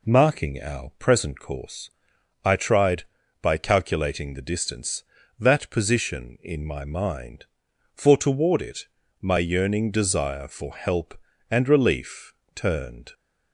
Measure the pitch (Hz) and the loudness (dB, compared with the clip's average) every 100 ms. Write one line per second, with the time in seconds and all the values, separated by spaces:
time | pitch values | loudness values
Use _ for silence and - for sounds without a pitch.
0 | - 123 151 - 73 67 73 69 - _ | 4 6 4 2 -6 -6 -10 -10 -12 _
1 | - 120 76 67 - 67 - - - _ | 2 4 2 -8 -10 -10 -10 -16 -18 _
2 | _ _ _ _ 98 98 - 107 98 87 | _ _ _ _ 0 0 4 4 4 0
3 | - _ _ _ 85 80 - 98 - 80 | -6 _ _ _ 0 0 4 2 2 -2
4 | 73 - 71 67 65 87 - 62 - - | -2 -4 -10 -10 -6 -6 -6 -8 -10 -10
5 | _ _ _ _ 110 143 - - 101 117 | _ _ _ _ 2 2 0 -2 0 0
6 | - 65 60 - - 80 76 73 71 80 | 0 -8 -10 -16 -10 -8 -6 -8 -6 -4
7 | 101 67 62 55 - _ _ _ _ - | -4 -6 -12 -18 -20 _ _ _ _ 2
8 | 143 139 143 135 165 170 58 - - _ | 6 6 4 0 0 0 -4 -12 -16 _
9 | _ _ 90 87 87 90 98 104 110 104 | _ _ 0 0 2 2 2 0 0 0
10 | 98 92 71 69 67 - 71 - - 87 | 0 0 -2 -6 -12 -10 -12 -6 -2 -2
11 | - - _ _ _ 113 127 147 113 65 | -4 -18 _ _ _ -2 4 4 6 2
12 | - - - _ _ - 101 78 64 58 | -4 -18 -20 _ _ -4 -2 -2 -6 -14
13 | 58 - _ _ _ | -20 -20 _ _ _